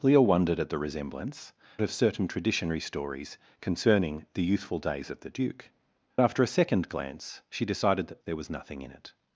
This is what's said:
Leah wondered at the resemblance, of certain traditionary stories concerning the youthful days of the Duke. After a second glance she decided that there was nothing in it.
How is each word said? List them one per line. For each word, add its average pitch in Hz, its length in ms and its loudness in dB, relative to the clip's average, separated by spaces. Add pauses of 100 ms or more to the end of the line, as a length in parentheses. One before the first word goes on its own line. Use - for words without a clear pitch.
Leah 139 180 8
wondered 87 380 4
at 76 100 -2
the 80 100 -4
resemblance, 73 720 -8 (280)
of 104 100 0
certain 104 360 0
traditionary 85 540 -2
stories 71 560 -8 (240)
concerning 87 640 2 (100)
the 92 100 0
youthful 92 340 -2
days 71 320 -6
of - 100 -10
the - 100 -12
Duke. - 400 -6 (500)
After 123 220 4
a 117 40 4
second 104 420 2
glance - 600 -10
she - 160 -4
decided 98 420 0
that - 180 -18
there 85 100 -4
was 78 140 -10
nothing 71 320 -10
in 65 100 -14
it. - 220 -20 (220)